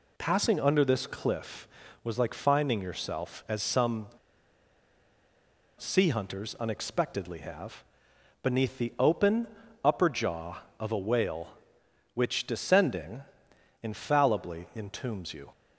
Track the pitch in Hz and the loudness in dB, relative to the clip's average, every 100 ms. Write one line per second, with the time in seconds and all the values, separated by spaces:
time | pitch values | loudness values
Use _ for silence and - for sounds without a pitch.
0 | _ _ - 190 - 175 139 151 135 127 | _ _ -2 0 2 4 4 4 4 2
1 | - - 131 87 - - - - - - | 0 -4 -2 -2 -6 -16 -18 -20 -20 -10
2 | 117 110 120 - - 143 147 110 92 - | -6 0 -2 2 2 2 2 0 -2 -6
3 | - 80 87 - - 107 - 131 120 113 | -6 -4 -6 -12 -6 -4 0 2 2 -2
4 | 104 - _ _ _ _ _ _ _ _ | -8 -18 _ _ _ _ _ _ _ _
5 | _ _ _ _ _ _ _ _ - - | _ _ _ _ _ _ _ _ 0 4
6 | 190 110 98 98 110 - 113 104 - - | 4 2 -2 -8 -8 -4 -4 -4 -4 -2
7 | 156 101 87 82 - - 101 - _ _ | -2 -4 -6 -8 -10 -10 -12 -14 _ _
8 | _ _ _ _ 131 127 131 - 117 - | _ _ _ _ 0 2 0 0 -4 4
9 | 135 170 202 226 233 - - - 143 - | 4 6 2 2 -2 -12 -20 0 0 4
10 | 175 123 104 82 82 - - _ 110 107 | 2 2 -2 -2 -8 -12 -16 _ -2 -2
11 | 95 120 98 80 82 - _ _ _ _ | 2 2 2 -2 -10 -16 _ _ _ _
12 | _ - 123 - - 117 - 190 170 95 | _ -2 0 -2 -4 -6 4 4 6 -2
13 | 76 123 - _ _ _ _ _ 110 104 | -8 -12 -14 _ _ _ _ _ -8 -8
14 | - 147 139 104 87 85 85 113 101 - | 0 4 4 2 -2 -8 -8 -10 -10 -8
15 | 123 104 85 76 71 _ _ | -6 -6 -8 -12 -14 _ _